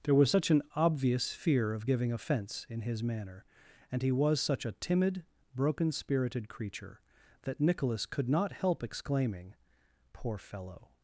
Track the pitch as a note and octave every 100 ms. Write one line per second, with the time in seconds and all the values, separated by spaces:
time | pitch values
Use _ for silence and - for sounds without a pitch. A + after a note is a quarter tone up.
0 | - C#3 C3+ G3 - D3+ - - E3 D3+
1 | B2+ A#2+ - - E3+ C3+ G#2+ A2 A2+ B2+
2 | A#2+ A#2 - C3 G2+ - - A2+ A2 A2
3 | A#2+ A2+ F#2+ F#2 _ _ - - _ B2+
4 | C3 B2+ D3 D3+ - C#3 A#2 - - F3+
5 | F#3 F#3 - _ _ B2 C#3+ D3+ E3 -
6 | - C3+ B2+ B2 A2 - G#2 - F#2 -
7 | _ _ - _ - C3 D3+ F3 C3 A2+
8 | - - B2 D3+ G3+ - F#3+ E3 A#2 -
9 | - C#3 B2+ F#2 F#2 - _ _ _ _
10 | _ - B2 G#2+ - G2+ F#2 F2 - _